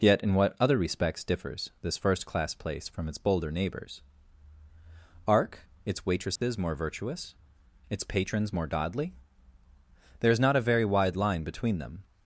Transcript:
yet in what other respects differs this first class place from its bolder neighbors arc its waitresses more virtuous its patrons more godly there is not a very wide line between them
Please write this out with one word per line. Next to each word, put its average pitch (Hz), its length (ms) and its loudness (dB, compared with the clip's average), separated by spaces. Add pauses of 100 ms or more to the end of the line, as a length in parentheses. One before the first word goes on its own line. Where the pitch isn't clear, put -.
yet 101 220 6
in 101 100 2
what 98 260 4
other 131 200 4
respects 82 440 -2
differs - 460 -4 (140)
this 85 120 -2
first - 300 0
class 80 300 -4
place 71 340 -8
from 82 180 -6
its 76 120 -8
bolder 87 320 0
neighbors 85 500 -4 (1300)
arc - 320 2 (260)
its - 220 -4
waitresses 98 500 -2
more 85 160 -2
virtuous 80 600 -6 (520)
its - 160 -6
patrons 104 480 -2
more 85 140 -2
godly 87 480 -4 (1040)
there 117 120 4
is 113 80 4
not 135 160 4
a 120 120 2
very 117 180 4
wide 98 300 2
line 95 280 0
between 107 340 -2
them 73 260 -10 (220)